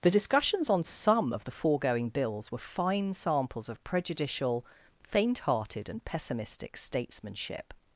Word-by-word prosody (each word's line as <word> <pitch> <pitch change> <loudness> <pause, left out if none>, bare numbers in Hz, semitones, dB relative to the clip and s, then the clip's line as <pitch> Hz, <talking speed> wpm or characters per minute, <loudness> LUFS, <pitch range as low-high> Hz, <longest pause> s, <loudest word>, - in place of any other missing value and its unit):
The 175 - +5
discussions 285 - +5
on 190 -5 +2
some 210 - +6
of 110 - -7
the 125 - -11
foregoing 125 -5 -1
bills 110 -4 -5
were 120 - -7
fine 195 +7 -3
samples 135 - -1
of 115 - -12
prejudicial, 145 -9 -3 0.3
faint 235 +4 -1
hearted 110 -2 -3
and 110 - -10
pessimistic 120 -9 -2
statesmanship. - - -3
145 Hz, 135 wpm, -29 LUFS, 120-190 Hz, 0.3 s, some